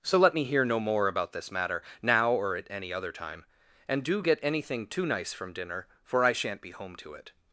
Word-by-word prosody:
So 190 - +4
let 185 -1 +8
me 155 -2 +1
hear 135 -1 +3
no 115 -2 +1
more 110 -2 +1
about 95 - -1
this - - -9
matter - - -2 0.2
now 115 0 +5
or 100 -5 +1
at - - -8
any 100 -2 -7
other 95 +1 -5
time, - - -11 0.4
and 135 0 -1
do 190 +8 0
get 165 -3 +3
anything 145 -7 -2
too 185 -1 -2
nice 155 - -2
from 90 -1 -10
dinner, - - -7 0.2
for 125 0 +2
I 125 - +7
shan't 100 -3 -3
be 90 - -13
home 90 0 -13
to - - -14
it. - - -17
120 Hz, 240 wpm, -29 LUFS, 100-145 Hz, 0.4 s, let